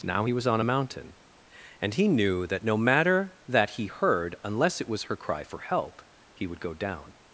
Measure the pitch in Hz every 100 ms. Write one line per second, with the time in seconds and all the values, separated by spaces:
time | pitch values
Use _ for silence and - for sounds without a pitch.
0 | 90 95 110 123 123 110 117 131 131 -
1 | - - - - - - - - 101 107
2 | 208 135 101 90 87 95 107 107 120 139
3 | 170 185 190 - - 123 104 - 98 -
4 | 190 95 85 - 104 107 170 - - 107
5 | - 104 - 78 76 82 - 180 - -
6 | - - - - 92 82 87 80 101 82
7 | - - -